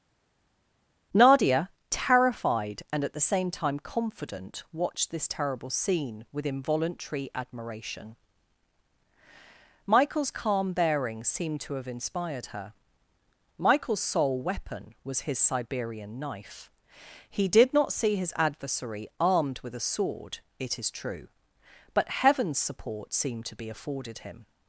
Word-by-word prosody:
Nadia, 220 - +8 0.2
terrified 240 - +3
and 150 -1 -1
at - - -2
the 150 - -8
same 185 +3 +2
time 145 -5 -2
confident, 150 - -6
watched 175 +2 -1
this 165 -2 -3
terrible 130 -3 -4
scene 135 - -1
with 145 +1 -6
involuntary 145 0 -3
admiration. 115 -3 -8 1.7
Michael's 275 +6 +4
calm 195 -4 0
bearing 145 -11 0
seemed 155 +4 -1
to 140 - -7
have 130 -2 -6
inspired 130 - -5
her. 100 0 -10 0.9
Michael's 230 -8 +3
sole 130 -2 +1
weapon - - -6
was 135 -1 -2
his 140 -4 -3
Siberian 115 -3 0
knife. 135 -9 -10 0.6
He 195 -2 0
did 240 - +8
not 295 -1 +4
see 210 -2 +1
his 180 -3 -2
adversary 130 -8 -2
armed 165 -7 +2
with 125 -1 -9
a - - -8
sword, 205 - -2 0.2
it - - -3
is - - 0
true; - - -8 0.7
but - - +2
Heaven's 255 - +3
support 110 -6 -4
seemed 120 -5 -1
to - - -7
be 115 -2 -9
afforded 120 0 -8
him. - - -14
145 Hz, 125 wpm, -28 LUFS, 120-185 Hz, 1.7 s, Nadia